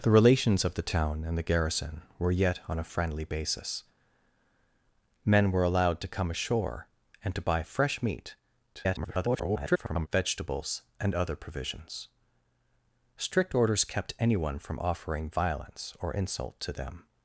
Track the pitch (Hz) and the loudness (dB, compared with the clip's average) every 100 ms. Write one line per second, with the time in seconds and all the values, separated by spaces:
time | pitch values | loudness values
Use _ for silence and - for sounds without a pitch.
0 | 117 110 117 131 120 98 90 - - 85 | 8 8 10 6 4 2 2 -2 -2 0
1 | 76 76 80 82 82 85 80 - 73 80 | 0 -2 -2 -2 2 2 2 -2 -6 -10
2 | - - 90 90 92 87 - 82 80 - | -16 -4 0 2 2 0 -4 -6 -4 -2
3 | 85 78 78 78 78 - - - - _ | -2 -4 -4 -4 -4 -6 -6 -10 -12 _
4 | _ _ _ _ _ _ _ _ _ _ | _ _ _ _ _ _ _ _ _ _
5 | _ _ 107 104 98 92 90 92 90 85 | _ _ 4 4 6 4 4 4 2 0
6 | - - 87 85 - 117 95 - - _ | -6 -4 -4 -4 -2 -2 -2 -8 -14 _
7 | _ _ 101 - - 82 82 - 139 - | _ _ -6 -4 0 -2 -2 -2 -2 0
8 | 117 76 - - _ _ _ - 95 92 | -2 -4 -10 -20 _ _ _ -4 -2 -2
9 | 87 92 104 123 85 107 - - - 82 | -4 -2 0 0 0 -2 0 -2 0 -2
10 | 80 95 92 - 76 69 - - _ _ | 0 0 0 -4 -4 -4 -4 -10 _ _
11 | 98 90 87 76 - 69 65 - 78 - | -2 0 -2 -4 -8 -8 -8 -10 -12 -14
12 | - _ _ _ _ _ _ _ _ _ | -16 _ _ _ _ _ _ _ _ _
13 | _ - - - 185 127 113 104 - - | _ -10 -2 0 2 2 2 2 -2 -4
14 | - - 117 104 76 71 - 71 87 85 | -8 0 2 2 0 -4 -6 -4 -2 -4
15 | - 76 80 82 87 73 - - - - | -4 -4 -2 0 0 -2 -8 -14 -14 -6
16 | 85 98 92 - 64 - - 71 64 - | -4 -2 -4 -4 -8 -8 -8 -6 -8 -10
17 | - _ | -20 _